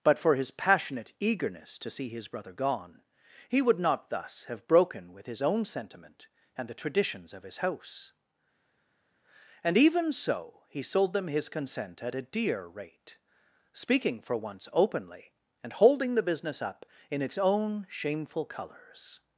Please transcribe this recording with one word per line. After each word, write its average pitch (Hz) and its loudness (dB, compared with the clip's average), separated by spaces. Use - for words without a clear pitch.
But 147 6
for 156 6
his 131 -2
passionate 147 0
eagerness 143 -2
to - -8
see 131 -6
his 110 -8
brother 101 -10
gone, 104 -2
he 269 2
would 226 4
not 160 0
thus - -6
have - -10
broken 160 4
with 98 -16
his 117 -6
own 202 2
sentiment - -8
and 123 -8
the 113 -12
traditions 131 -2
of 92 -14
his 95 -10
house. - -6
And 175 4
even 320 6
so, 92 -2
he 143 -6
sold 190 2
them 190 -2
his 143 0
consent 123 -6
at 120 -6
a 131 -6
dear 127 -4
rate, 87 -16
speaking 220 0
for - -2
once 104 -8
openly, 95 0
and 120 -12
holding 254 6
the 226 2
business 160 -2
up 98 -6
in 143 -2
its 131 -2
own 208 0
shameful 151 -4
colours. - -12